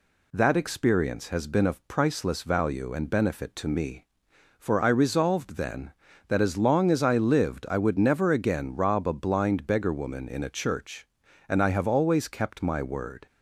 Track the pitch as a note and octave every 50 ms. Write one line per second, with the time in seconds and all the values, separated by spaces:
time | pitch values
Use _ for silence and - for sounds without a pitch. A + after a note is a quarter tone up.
0 | _ _ _ _ _ _ - F#2 A2+ C3 D#3 E3+ - - - - - A#2+ G#2+ F#2
1 | D#2+ B1+ A#1+ A#1 - - F2+ E2+ D2 D2+ D2+ G#2 G2+ F#2 E2+ - _ _ - -
2 | C#3+ D#3 D3 - - F#2 E2 - - E2+ F2 F2+ E2 D2+ C2+ C2 B1+ B1 B1+ D#2
3 | D#2 D2 - G#2 A2 F#2+ - - C#2 - _ - - D#2+ D2 E2 D#2+ C2 C2 -
4 | _ _ _ _ _ _ _ _ _ _ _ _ - - A2 G2 G#2+ A#2 A#2+ A#2+
5 | C#3+ C3 - D#3+ D#3+ F3 F#3 F3+ C#3 - E2 - D#2 B1 - C2 C2+ D2 _ _
6 | _ - - - _ _ G2+ G2+ G#2+ G2 D#2+ G2 G#2+ B2 D3 E3+ F#3 F#3 D#3+ B2+
7 | C#3+ B2+ B2 A#2 A2 A#2 D3 D3 G2+ C#2 B1+ C2+ - - F#2 G2+ G2 A2 F2+ F#2+
8 | G#2 B2 D3 D3+ F#3+ F3+ D#3+ A#2+ F#2+ A2+ F2 D2 C#2 C2 C2 D2+ F#2 G2 G#2 G#2
9 | D#2+ F2+ D#2+ C#2 - F#2+ F#2+ G2 G2+ G#2 G2+ E2+ D2 - G#2 A2 G2+ F#2 D#2 C#2+
10 | C#2+ C2 C2 C2 C2 A#1+ A#1+ C#2 C#2+ C2 - - - A#2 E2+ - - - - -
11 | - _ _ _ _ _ _ _ _ - G2+ F#2+ G2 F#2+ F#2 G2 F2+ G#2+ A#2 C#3
12 | D#3+ E3 E3 D#3 - - - - A2 - - - G2 E2+ D#2+ D2 C2+ C2 C#2 C#2
13 | B1 B1+ C2 B1 - _ _ _